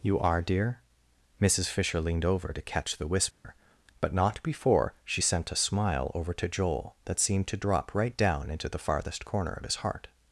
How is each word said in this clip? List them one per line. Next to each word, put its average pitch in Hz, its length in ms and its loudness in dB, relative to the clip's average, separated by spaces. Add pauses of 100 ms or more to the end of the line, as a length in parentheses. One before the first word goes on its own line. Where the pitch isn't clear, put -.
"You 101 160 2
are, 85 220 2
dear?" 98 400 0 (580)
Missus 95 280 4
Fisher - 340 -2
leaned 82 240 0
over 92 280 0
to - 80 -6
catch - 360 -4
the - 80 -6
whisper, - 480 -2 (460)
but 85 160 0
not 92 260 2
before 82 540 2 (100)
she - 160 -2
sent 87 320 0
a - 40 -4
smile 87 580 0
over 85 200 -2
to - 140 -2
Joel 85 480 -2 (100)
that - 120 -2
seemed 95 300 2
to 104 100 -4
drop 98 380 0
right 113 200 0
down 76 360 2
into - 180 -4
the - 80 -6
farthest - 480 -2
corner 95 280 -2
of - 100 -10
his - 180 -6
heart. - 240 -4 (260)